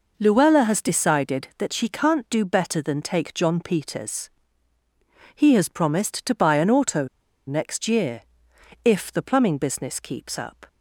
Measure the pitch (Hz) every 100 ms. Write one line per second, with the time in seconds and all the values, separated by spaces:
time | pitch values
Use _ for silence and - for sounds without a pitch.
0 | _ _ 214 208 302 311 220 214 - 165
1 | 180 151 135 131 - _ 202 - 233 -
2 | 302 320 233 226 190 196 170 165 147 143
3 | - 175 - - 170 170 - 170 - -
4 | 110 - - _ _ _ _ _ _ _
5 | _ _ - _ 294 233 165 - 160 160
6 | 220 - - 247 165 147 175 262 269 160
7 | 131 _ _ _ - 147 - - - 226
8 | 156 117 _ _ _ _ - - 240 196
9 | - 175 - 269 226 143 147 - 127 -
10 | - 131 - - 117 _ - _